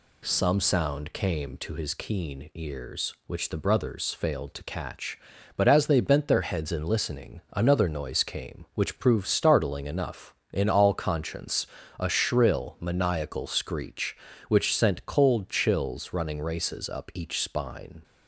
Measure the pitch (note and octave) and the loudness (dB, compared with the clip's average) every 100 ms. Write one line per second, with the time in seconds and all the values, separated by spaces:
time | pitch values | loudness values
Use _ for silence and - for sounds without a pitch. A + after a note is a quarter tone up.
0 | _ _ - - F2+ G2 - F#2 D2+ E2 | _ _ -4 0 2 4 2 2 0 -2
1 | D2+ - F#2+ D#2+ C#2 E2+ - D2 D2+ - | -8 -2 0 0 -4 -8 -8 -4 -4 -6
2 | - G2+ D#2+ C#2 D2 - D#2 C2+ A#1+ - | -4 -2 -2 -6 -10 -8 -6 -6 -8 -8
3 | - - - E2+ - E2 F#2+ G#2 - - | -8 -10 -8 -6 -4 -2 2 2 0 -6
4 | - - D#2+ C#2 D2 - - F2 C#2 - | -8 -4 -2 -2 -6 -10 -10 -8 -8 -8
5 | - - - - - - A#2 D3+ D3 C#3 | -10 -12 -18 -20 -14 2 6 6 6 2
6 | G2 C#3+ D3+ A#2 - F2 D#2 D#2 D#2 A2 | 6 2 4 2 2 -4 -2 -2 0 0
7 | - C#2 A#1 - _ - A#2+ C#3 F2+ D2+ | -2 -8 -12 -16 _ 2 4 6 4 0
8 | C2+ - - - B1+ - - - G2+ - | -4 -4 -4 -6 -10 -14 -8 -2 -2 2
9 | C3 A2 F#2+ - D#3+ C#3 D2 C#2+ C#2+ F2 | 2 4 0 2 4 4 4 -2 -4 -4
10 | F2+ - - _ _ - G2+ F#2 G2+ F#2+ | -4 -8 -18 _ _ 0 2 6 4 4
11 | - E2 D#2 - - - - - - - | 0 -2 -2 -10 -6 -6 -6 -16 -20 -6
12 | F#2 - - A#2+ A#2 C#2+ B1+ - E2+ F2+ | -2 0 2 4 4 4 -2 -6 -4 0
13 | F2+ F2 D2 - C#2 - - D#2+ C#2 - | 0 0 -2 -6 -4 -6 -4 -6 -6 -8
14 | - - - - - G#2 - - A2 F#2 | -10 -10 -20 -20 2 2 2 2 2 2
15 | - - C#3 A#2+ F#2+ - - F2+ C2+ B1+ | 0 4 4 4 -2 0 2 2 0 -6
16 | - F2+ D#2 D2+ D#2+ E2 - - - C#2+ | -6 -4 -2 -2 -2 -2 -4 -6 -6 -8
17 | - - E2 - - D#2 C2+ G#1+ G1+ E2 | -8 -10 -6 -6 -4 -4 -6 -10 -14 -16
18 | - _ | -20 _